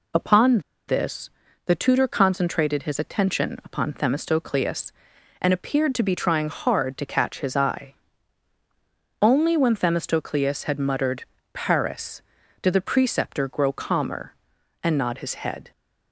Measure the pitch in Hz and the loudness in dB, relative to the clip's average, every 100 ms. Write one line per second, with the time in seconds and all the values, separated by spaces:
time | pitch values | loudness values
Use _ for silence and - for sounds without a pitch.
0 | _ 175 - 208 262 233 - _ - 135 | _ -4 4 6 6 4 0 _ -2 -2
1 | - - - _ _ _ - 175 - 254 | -2 -6 -16 _ _ _ 0 2 4 4
2 | 262 - 190 185 175 - 151 147 147 147 | 2 4 2 4 0 0 0 0 -2 -4
3 | 160 - 190 - 147 - - - 151 - | -2 0 0 0 -4 -6 -8 -4 -4 0
4 | 135 139 - 160 - 143 104 - - _ | -2 -2 -2 -2 0 -2 -2 -4 -12 _
5 | _ _ _ _ 180 185 - 285 311 254 | _ _ _ _ 0 0 0 0 0 0
6 | 190 180 - 156 151 - - 190 131 131 | -2 0 0 0 -2 -2 0 2 0 -6
7 | - - - - 135 139 139 - 131 _ | -2 0 -2 -2 -2 0 0 -2 -12 _
8 | _ _ _ _ _ _ _ _ _ _ | _ _ _ _ _ _ _ _ _ _
9 | _ _ 220 277 330 330 254 220 175 165 | _ _ 4 4 2 2 2 2 0 0
10 | - - - 143 139 143 - 139 139 135 | 0 -2 0 -2 0 -2 -4 -2 -2 0
11 | 131 127 - _ _ - - 160 107 - | -2 -4 -10 _ _ -10 0 0 0 -6
12 | - - _ _ _ _ 185 185 - 262 | -12 -14 _ _ _ _ 0 0 2 0
13 | - - 117 - 135 - 139 - - 165 | 2 -2 -4 -4 -4 0 -2 -2 -2 -2
14 | - - - _ _ _ _ _ 170 147 | -2 -6 -12 _ _ _ _ _ -2 0
15 | 123 123 131 - 117 - - _ _ _ | -2 -4 -8 -6 -6 -8 -12 _ _ _
16 | _ | _